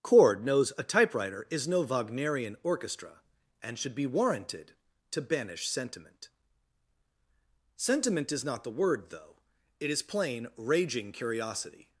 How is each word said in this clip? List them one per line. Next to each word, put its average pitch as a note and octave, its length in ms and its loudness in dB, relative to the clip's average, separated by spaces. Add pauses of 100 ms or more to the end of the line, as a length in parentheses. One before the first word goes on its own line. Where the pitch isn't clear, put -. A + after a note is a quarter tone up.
Cord A2+ 400 8
knows C#3 360 4
a - 40 -8
typewriter G2+ 680 2
is D3 160 -4
no F3 160 2
Wagnerian B2 800 -2
orchestra F2+ 580 -6 (400)
and A#2 160 -10
should B2+ 160 -6
be C#3 140 -2
warranted B2+ 680 -2 (380)
to D#3 100 -4
banish A#2 460 -4
sentiment.... - 640 -8 (1500)
Sentiment A#3 540 0
is C#3 120 -4
not C3 200 -6
the A#2+ 80 -6
word, C3 380 0
though. D#2 280 -18 (420)
It D3 100 -4
is D3 140 -2
plain C3 440 -4 (100)
raging A#2+ 540 0
curiosity." A2 800 -6 (100)